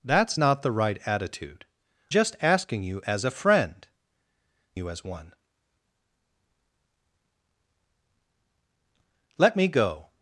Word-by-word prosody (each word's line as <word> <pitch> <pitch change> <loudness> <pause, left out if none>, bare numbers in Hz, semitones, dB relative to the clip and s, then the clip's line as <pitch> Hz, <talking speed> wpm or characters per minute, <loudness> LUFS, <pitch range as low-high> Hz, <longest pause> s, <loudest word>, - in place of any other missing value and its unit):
"That's 205 -4 +2
not 140 -2 +2
the 135 - 0
right 110 -3 -1
attitude. 105 -4 -6 0.4
Just 220 +3 +2
asking 165 - +1
you 95 +1 -8
as 105 +2 -2
a 130 - 0
friend" 205 +8 +1 0.9
"You 90 -2 -9
as 85 0 -12
one. 90 -3 -13 4.0
Let 215 0 +5
me 190 0 +3
go!" 80 - -1
110 Hz, 100 wpm, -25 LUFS, -, 4.0 s, Let